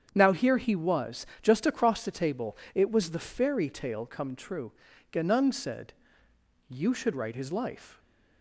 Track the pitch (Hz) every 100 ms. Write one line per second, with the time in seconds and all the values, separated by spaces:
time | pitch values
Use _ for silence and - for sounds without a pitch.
0 | _ 196 190 190 254 262 - 190 165 165
1 | 117 117 - - - 220 320 - 233 220
2 | - - 165 127 110 - - - 196 220
3 | 170 160 - - 262 277 147 - 135 107
4 | 117 - 139 127 - 175 113 _ _ -
5 | _ 170 165 233 269 - - 113 110 _
6 | _ _ _ _ _ _ _ 131 190 247
7 | 247 139 110 123 135 185 247 - - -
8 | _ _ _ _